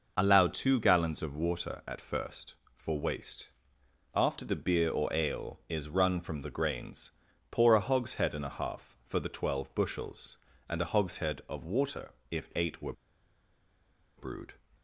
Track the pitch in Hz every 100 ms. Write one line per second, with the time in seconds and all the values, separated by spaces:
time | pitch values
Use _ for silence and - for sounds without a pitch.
0 | _ - 98 98 90 - 131 131 107 90
1 | 82 78 78 73 85 85 - - - -
2 | - 64 - - - - _ _ - 76
3 | 78 73 - - - _ _ _ _ _
4 | _ - 127 - 123 87 82 85 82 62
5 | 76 82 78 64 55 - _ 80 73 85
6 | 92 90 - 76 67 - 78 64 53 -
7 | - _ _ _ _ - 117 110 104 131
8 | 117 - 82 76 69 - 67 50 - -
9 | _ 90 78 - 80 69 65 - 90 -
10 | 53 - - - _ - - 82 82 107
11 | 92 - 80 73 - 73 80 110 139 -
12 | - - _ 80 - 82 85 - 71 -
13 | _ _ _ _ _ _ _ _ _ _
14 | _ _ 67 55 50 - _ _